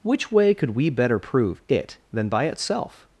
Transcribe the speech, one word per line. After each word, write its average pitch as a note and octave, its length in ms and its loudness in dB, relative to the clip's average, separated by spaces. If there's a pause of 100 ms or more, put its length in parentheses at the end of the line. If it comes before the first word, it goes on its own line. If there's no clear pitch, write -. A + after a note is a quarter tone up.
Which B3+ 280 -2
way G#3 220 4
could D3 180 0
we C3 180 0
better A#2+ 300 2
prove G#2+ 480 0
it - 300 -2 (140)
than G#2+ 160 -2
by A2 180 0
itself? - 600 -6 (140)